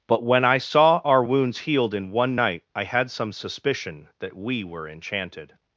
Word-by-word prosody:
But 115 0 +1
when 125 +1 +3
I 125 +1 +5
saw 155 +5 +5
our 130 -3 +4
wounds 125 -1 0
healed 130 -8 -1
in 95 -2 -6
one 125 +3 0
night, 105 -9 0
I - - -3
had 125 +1 -1
some 115 -3 -6
suspicion 95 - -6
that - - -11
WE 110 +3 -5
were 85 -3 -12
enchanted." 85 +4 -9
120 Hz, 185 wpm, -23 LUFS, 95-130 Hz, -, I